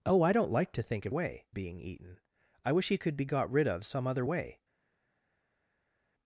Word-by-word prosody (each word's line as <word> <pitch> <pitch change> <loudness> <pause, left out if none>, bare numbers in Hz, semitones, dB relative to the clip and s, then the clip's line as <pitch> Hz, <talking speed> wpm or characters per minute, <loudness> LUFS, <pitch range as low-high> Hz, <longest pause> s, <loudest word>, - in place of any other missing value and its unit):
"Oh, 185 -2 +6
I 165 - +6
don't 230 -2 +3
like 180 +3 +2
to 120 - -2
think 110 -3 -5
of - - -4
way - - -3
being 90 -3 -8
eaten! 90 +1 -14 0.4
I - - +1
wish 185 +5 +3
he 200 - +3
could 170 -6 -2
be 140 - -2
got 135 -2 0
rid 150 +2 +4
of 85 +5 -2
some 130 +2 -2
other 130 -1 0
way. 165 +7 -3
135 Hz, 200 wpm, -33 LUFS, 100-170 Hz, 0.4 s, Oh